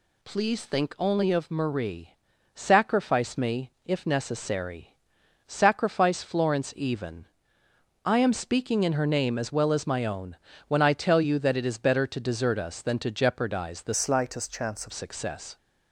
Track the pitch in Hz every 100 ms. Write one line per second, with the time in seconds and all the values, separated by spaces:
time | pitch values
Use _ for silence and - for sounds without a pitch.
0 | _ _ - 202 220 233 - 139 147 -
1 | 190 202 190 175 156 160 156 139 110 85
2 | 85 _ _ _ _ - - 196 220 214
3 | - 127 120 - 120 120 131 _ - 180
4 | 165 139 - 117 - 98 90 85 82 _
5 | _ _ _ _ _ - 202 - 214 -
6 | 180 180 - 170 160 143 - - 135 117
7 | 90 85 - _ _ _ _ _ _ _
8 | - 226 254 226 - 254 247 220 180 151
9 | 147 147 127 117 117 147 151 151 151 127
10 | 113 98 92 85 _ - _ 147 147 147
11 | - 165 151 147 139 127 123 113 135 131
12 | 135 135 123 117 127 107 85 - - 120
13 | 123 107 127 - 113 95 85 87 - 107
14 | - 131 127 123 - - 113 104 - -
15 | 117 - 101 - - - _ _ _